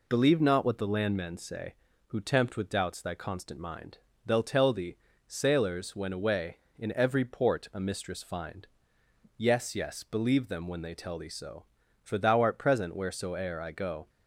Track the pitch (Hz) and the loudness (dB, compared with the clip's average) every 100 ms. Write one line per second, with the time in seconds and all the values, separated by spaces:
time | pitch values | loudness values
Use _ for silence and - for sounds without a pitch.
0 | _ 120 135 165 147 135 123 113 101 104 | _ 4 6 6 6 6 2 0 0 2
1 | 104 98 87 87 - 87 87 - _ _ | 2 0 -2 -8 -8 -8 -10 -14 _ _
2 | _ 113 - 131 123 - 98 101 90 - | _ -6 2 2 2 -2 -2 0 -2 -4
3 | 87 85 - 92 - 78 85 80 - - | -8 -6 -6 -8 -8 -10 -10 -10 -14 -20
4 | _ _ - 113 110 135 135 104 87 - | _ _ 0 0 2 4 4 2 -6 -10
5 | _ _ _ - 135 147 98 87 98 101 | _ _ _ 0 2 4 2 -2 -6 -6
6 | 95 92 107 98 82 - _ - 110 - | -4 -2 0 0 -2 -12 _ -8 -4 2
7 | 127 135 123 - 120 90 - 101 95 95 | 2 2 0 2 2 2 -4 -4 -4 -4
8 | - 92 - 90 78 95 - _ _ _ | -8 -10 -8 -8 -8 -12 -20 _ _ _
9 | _ _ _ - 113 120 - 101 76 - | _ _ _ -2 2 2 0 -6 -6 -8
10 | - 107 117 139 120 85 87 87 82 87 | -6 -2 2 2 0 -8 -6 -6 -8 -10
11 | 92 85 78 - 73 80 _ _ _ _ | -8 -8 -8 -12 -12 -14 _ _ _ _
12 | - 107 110 117 117 - 139 127 87 87 | -6 2 4 6 4 2 2 2 0 -4
13 | 92 - 92 90 92 82 82 78 95 78 | -6 -4 -6 -4 -4 -6 -8 -6 -6 -6
14 | 78 _ | -10 _